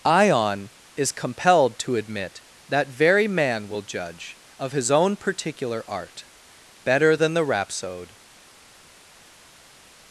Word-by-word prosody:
Ion 110 Hz, -, +3 dB, 0.2 s
is 140 Hz, -4 st, 0 dB
compelled 150 Hz, -2 st, +2 dB
to 125 Hz, -, -2 dB
admit 105 Hz, -4 st, -7 dB, 0.3 s
that 140 Hz, 0 st, 0 dB
very 160 Hz, -, +4 dB
man 135 Hz, -, -1 dB
will 105 Hz, 0 st, -7 dB
judge 85 Hz, -4 st, -10 dB, 0.2 s
of 135 Hz, -1 st, -7 dB
his 140 Hz, -3 st, -1 dB
own 175 Hz, +8 st, +4 dB
particular 160 Hz, -, -6 dB
art -, -, -10 dB, 0.6 s
better 155 Hz, +5 st, +5 dB
than 160 Hz, 0 st, +1 dB
the 165 Hz, -1 st, +2 dB
rhapsode. 90 Hz, -, -5 dB
135 Hz, 115 wpm, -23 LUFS, 105-160 Hz, 0.6 s, better